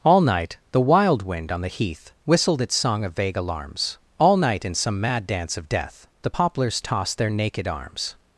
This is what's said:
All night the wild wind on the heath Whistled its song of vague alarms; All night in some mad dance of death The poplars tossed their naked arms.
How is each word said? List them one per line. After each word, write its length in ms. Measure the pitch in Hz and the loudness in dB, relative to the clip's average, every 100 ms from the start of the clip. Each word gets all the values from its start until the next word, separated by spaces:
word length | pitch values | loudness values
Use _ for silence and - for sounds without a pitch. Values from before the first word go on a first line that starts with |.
All 180 | 156 190 | 6 6
night 360 | 151 90 95 - _ | 6 2 -2 -12 _
the 100 | 131 | 0
wild 400 | 127 175 202 127 | 4 6 6 2
wind 300 | 92 85 80 | 0 -6 -4
on 100 | 87 | -4
the 140 | 90 | -4
heath 360 | - 104 76 - _ | -2 -4 -4 -16 _
Whistled 340 | - 165 - 147 | 2 2 2 0
its 140 | 123 | -2
song 300 | - 127 107 | -2 -2 -2
of 120 | 101 | -4
vague 220 | 82 98 92 | -2 -2 -2
alarms; 640 | 87 80 69 - - - _ - | -4 -6 -10 -6 -8 -8 _ 2
All 160 | 165 | 4
night 300 | 196 143 98 | 4 2 0
in 80 | 101 | -4
some 260 | 85 117 98 | -2 -2 -2
mad 280 | 113 123 95 | -2 -2 -2
dance 300 | 95 85 - | -4 -4 -8
of 120 | 78 | -4
death 380 | 95 73 - - _ | -4 -4 -14 -20 _
The 80 | - | -6
poplars 520 | - 175 - 123 - | 0 0 0 -2 -2
tossed 360 | - 107 92 - | -2 -2 -2 -2
their 140 | 110 | -2
naked 360 | 107 107 - 92 | 0 -2 -2 -6
arms. 480 | 76 64 - - - _ | -6 -10 -10 -10 -10 _